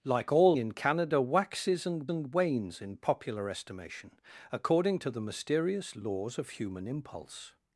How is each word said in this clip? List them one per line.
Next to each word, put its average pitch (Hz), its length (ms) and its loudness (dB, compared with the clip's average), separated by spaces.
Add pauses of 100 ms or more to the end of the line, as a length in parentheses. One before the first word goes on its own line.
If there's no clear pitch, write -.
Like 123 280 2
all 165 260 8
in 113 140 0
Canada 151 500 2
waxes 175 640 0
and 160 240 -2
and 156 240 -4
wanes 131 480 0
in 98 180 -10
popular 104 520 -2
estimation, - 640 -12 (400)
according 175 480 2
to 135 100 -4
the 117 120 -6
mysterious 160 760 -2
laws 104 420 -4
of 139 120 -6
human 95 360 -6
impulse. - 720 -10 (200)